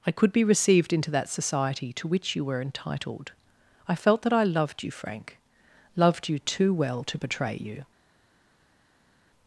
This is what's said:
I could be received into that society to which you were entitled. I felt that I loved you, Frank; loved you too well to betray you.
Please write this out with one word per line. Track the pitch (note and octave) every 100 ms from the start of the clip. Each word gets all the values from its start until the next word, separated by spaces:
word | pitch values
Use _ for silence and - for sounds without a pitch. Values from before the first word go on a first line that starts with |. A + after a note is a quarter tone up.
I | -
could | - G#3+
be | A#3
received | G#3+ G#3 - F#3 D#3+
into | E3 D3+
that | D3 -
society | - - C#3+ C3+ C3+ B2+
to | - D#3+
which | F#3 -
you | D#3
were | C#3 B2+
entitled. | C3+ - - C#3+ - A2+ C#3+ _ _ _ _ _ -
I |
felt | F3 - A3+
that | A#3+
I | A#3
loved | G#3 D#3+ D3+ -
you, | -
Frank; | - - G#2+ - - _ _ _ _ _
loved | - E3+ E3 -
you | D3
too | - - F#3+
well | F3+ C3+ B2
to | - -
betray | C3 - A#2+ A2
you. | G#2+ A2 C3+ _ _ _ _ _ _ _ _ _ _ _ _ _ _ _